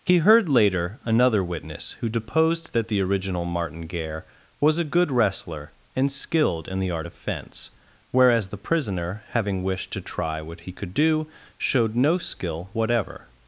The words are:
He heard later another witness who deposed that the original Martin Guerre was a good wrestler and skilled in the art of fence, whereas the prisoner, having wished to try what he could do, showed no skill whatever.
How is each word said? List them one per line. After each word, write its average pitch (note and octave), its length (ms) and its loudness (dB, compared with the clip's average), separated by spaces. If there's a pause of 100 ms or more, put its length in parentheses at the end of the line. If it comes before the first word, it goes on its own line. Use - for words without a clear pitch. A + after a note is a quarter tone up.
He F3+ 140 4
heard G3+ 300 4
later G2+ 560 2
another A2+ 380 4
witness D#2 560 -6
who A#2 100 -2
deposed D#3+ 640 -2
that A2+ 140 0
the G2+ 140 0
original F#2 440 0
Martin E2 420 -2
Guerre D#2+ 380 -6 (340)
was D3+ 200 2
a E3+ 40 -2
good D#3+ 280 0
wrestler F#2 640 -2 (220)
and C3+ 160 2
skilled G2 560 0
in F#2+ 120 -2
the F#2+ 100 0
art E2 180 -2
of E2+ 80 -8
fence, - 580 -8 (400)
whereas A#2+ 380 4
the G2+ 80 -6
prisoner, G#2 720 -2
having G2 340 0
wished F#2 300 -2
to G2 80 -4
try D#2+ 400 -4
what D#2+ 200 -8
he F#2 100 -8
could F2+ 220 -8
do, D#3 340 2 (300)
showed A2+ 380 0
no C#3+ 220 2
skill F2 560 -6
whatever. A2+ 560 -2 (180)